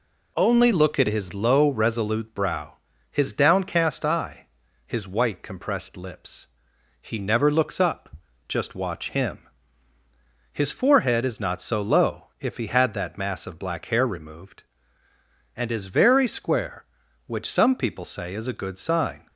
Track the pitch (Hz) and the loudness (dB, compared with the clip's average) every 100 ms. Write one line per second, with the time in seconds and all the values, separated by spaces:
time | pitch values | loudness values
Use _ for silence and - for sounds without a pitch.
0 | _ _ _ - 202 240 240 185 151 - | _ _ _ 0 4 6 4 6 4 4
1 | 113 107 92 98 113 139 147 113 110 113 | 2 0 -4 -2 2 4 4 4 2 2
2 | 107 110 113 - 95 78 73 _ _ _ | -2 -2 -4 -2 -2 -2 -8 _ _ _
3 | _ - 135 - 143 190 185 170 165 - | _ -2 -2 2 4 4 2 0 0 -2
4 | 151 165 92 - _ _ _ _ _ 117 | -2 -2 -4 -12 _ _ _ _ _ -6
5 | 95 98 120 98 - 95 - 98 - - | -4 0 0 -2 -12 -10 -6 -6 -6 -8
6 | 92 - - - - _ _ _ _ _ | -10 -12 -14 -16 -18 _ _ _ _ _
7 | - 110 98 110 147 151 151 - 180 - | -8 -6 0 2 4 2 0 0 0 0
8 | - - _ _ - 123 - 95 92 85 | -14 -20 _ _ -6 -4 -4 -4 -4 -4
9 | - 139 120 - _ _ _ _ _ _ | -4 -2 -4 -6 _ _ _ _ _ _
10 | _ _ _ _ _ - 143 - 262 269 | _ _ _ _ _ -4 -4 0 4 4
11 | 131 120 127 110 98 92 - 107 101 156 | 4 2 0 -2 -4 -2 -2 -2 2 2
12 | 131 - _ _ 127 - 107 127 127 104 | 2 -2 _ _ -10 -6 -2 0 0 -2
13 | 87 - 98 92 - 85 92 85 - 113 | -8 -6 -6 -4 -8 -8 -6 -6 -2 0
14 | 127 87 78 80 95 - _ _ _ _ | 0 -4 -10 -16 -18 -20 _ _ _ _
15 | _ _ _ _ _ - 117 113 95 107 | _ _ _ _ _ -8 -4 -4 0 2
16 | 214 262 254 - - 139 92 - _ _ | 4 4 0 -2 0 -2 -2 -10 _ _
17 | _ _ - 113 - - 240 254 113 92 | _ _ -8 -6 -2 2 2 2 -2 -4
18 | 87 - 87 98 120 113 95 92 - 170 | -8 -6 -6 -6 -6 -6 -6 -6 -2 0
19 | 113 71 _ | -2 -6 _